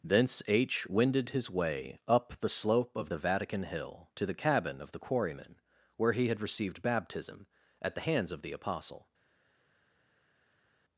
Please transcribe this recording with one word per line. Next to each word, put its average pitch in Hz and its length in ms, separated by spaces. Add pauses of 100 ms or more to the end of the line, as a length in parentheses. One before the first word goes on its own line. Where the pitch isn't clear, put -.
Thence 104 440
h 117 400
wended 127 440
his 127 200
way 76 560
up - 320
the 147 100
slope 117 460
of 80 160
the 87 80
Vatican 95 460
Hill 73 540
to 104 100
the 92 80
cabin 82 480
of 71 80
the - 80
quarryman, 87 640 (360)
where 117 180
he 123 120
had 110 140
received 104 420
baptism 98 640 (340)
at - 140
the 87 60
hands 117 320
of 76 100
the 78 100
Apostle. - 560 (1900)